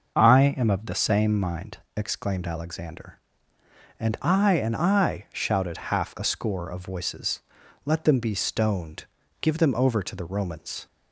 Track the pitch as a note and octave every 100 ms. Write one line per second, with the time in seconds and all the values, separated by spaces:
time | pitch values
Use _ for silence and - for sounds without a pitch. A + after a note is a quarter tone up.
0 | _ - A2+ C3 C#3 C#3 A2+ G2 G#2+ -
1 | - G#2 G#2+ G#2 F2+ E2+ F2 - _ -
2 | - - G#2 F#2+ F2+ E2 E2+ - E2+ E2
3 | - - _ _ _ _ _ - - _
4 | A2+ A2 D3+ F#3+ G#3 E3+ A2 A2+ F3+ G3+
5 | D3+ E2+ - - - G2+ F2+ E2 - G2
6 | E2+ - G#2 - A2+ F#2+ E2+ F2+ F2+ F2+
7 | - D#2+ - - _ _ - _ C#3 D#3
8 | D#3 C3 A2 G2+ - - A2 G2 D#2+ D#2
9 | - _ _ _ D#3 D#3 D#3 A#2+ C3 A2+
10 | F#2 G2 E2+ G2 F#2+ E2+ - - - _
11 | _